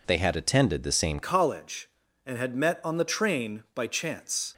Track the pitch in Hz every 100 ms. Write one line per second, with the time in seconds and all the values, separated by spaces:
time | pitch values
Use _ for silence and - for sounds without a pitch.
0 | - 85 90 80 - 135 123 73 71 -
1 | 80 73 - 185 156 87 76 - - _
2 | _ _ 135 120 127 123 160 170 165 165
3 | 165 - 214 147 110 107 _ - 117 -
4 | 165 98 - - -